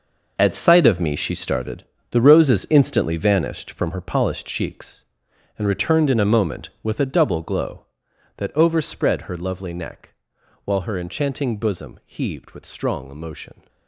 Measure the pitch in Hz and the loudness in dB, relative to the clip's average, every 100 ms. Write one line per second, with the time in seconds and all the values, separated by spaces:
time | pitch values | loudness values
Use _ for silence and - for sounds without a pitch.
0 | _ _ _ - 98 - - 175 139 87 | _ _ _ 0 0 2 4 6 6 4
1 | 80 73 - 90 - 67 64 62 _ _ | -2 -2 -4 -6 -2 -4 -4 -10 _ _
2 | _ 123 127 160 147 104 - 151 135 - | _ 4 8 8 6 2 4 4 4 0
3 | 69 82 101 98 65 - - - 85 90 | 0 0 2 2 0 -8 -14 -6 -4 -4
4 | - 139 117 - - - 87 - - - | -4 -2 -2 -4 -8 -6 -6 -6 -16 -18
5 | _ _ _ _ _ - 104 98 - 160 | _ _ _ _ _ -4 -2 -2 2 2
6 | 151 117 101 113 87 53 - _ 110 107 | 4 2 4 2 2 -4 -12 _ -6 -2
7 | 131 175 139 82 80 95 60 - _ _ | 0 0 2 0 -2 -4 -4 -8 _ _
8 | _ _ _ - 101 151 165 160 - - | _ _ _ -8 -4 0 2 0 -4 -2
9 | 139 78 - 85 90 90 92 85 69 50 | 0 0 -4 -6 -6 -6 -6 -6 -8 -12
10 | - _ _ _ _ _ - 98 87 95 | -20 _ _ _ _ _ -2 -2 -2 -4
11 | 87 - 143 135 131 107 107 92 65 - | -6 -4 -4 -2 -4 -2 -2 -4 -10 -16
12 | _ - 120 76 - - - - 131 87 | _ -6 -6 -6 -12 -18 -18 -6 -4 -4
13 | 65 71 82 78 - - _ _ | -8 -10 -10 -12 -16 -20 _ _